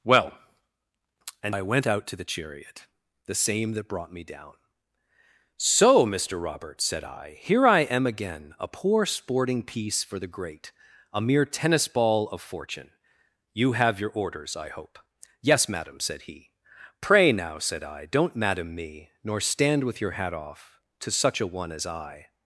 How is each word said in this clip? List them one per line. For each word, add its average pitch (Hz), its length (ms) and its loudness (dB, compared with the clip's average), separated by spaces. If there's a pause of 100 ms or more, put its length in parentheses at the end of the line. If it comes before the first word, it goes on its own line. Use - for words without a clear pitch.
Well, 110 300 6 (1080)
and 104 120 -2
I 98 140 -2
went 123 240 2
out 104 200 0
to - 80 -10
the 90 80 -10
chariot, 73 640 -12 (400)
the 98 80 -6
same 110 380 0
that 107 160 -6
brought 87 260 -6
me 87 80 -12
down. 73 320 -16 (1040)
So, 214 480 6
Mister 95 320 -2
Robert, 78 420 -8
said - 240 -4
I, 73 280 -14
here 240 340 2
I 202 140 6
am 131 260 2
again! 87 540 -6
a 90 80 -6
poor 208 400 0
sporting 127 560 -2
piece 107 420 -6
for 101 140 -8
the 92 100 -8
great! 87 440 -12 (420)
a 104 80 0
mere 139 240 4
tennis 156 420 2
ball 110 400 2
of 90 140 -8
fortune! 71 480 -12 (640)
You 120 180 2
have 117 260 2
your 104 120 -4
orders, 82 480 -6
I 76 100 -10
hope. - 300 -16 (420)
Yes, - 300 4
madam, 78 300 -6
said 73 220 -6
he. - 280 -18 (500)
Pray, 185 320 6
now, 85 260 -4
said 80 240 -6
I, 73 220 -12
don't 139 320 0
madam 92 380 0
me, 80 340 -12 (160)
nor 107 160 -2
stand 143 440 2
with 120 180 -4
your 98 100 -2
hat 90 220 -4
off 76 460 -14 (200)
to - 100 -8
such - 300 0
a 110 60 0
one 87 260 -6
as 80 140 -8
I. 76 400 -10 (200)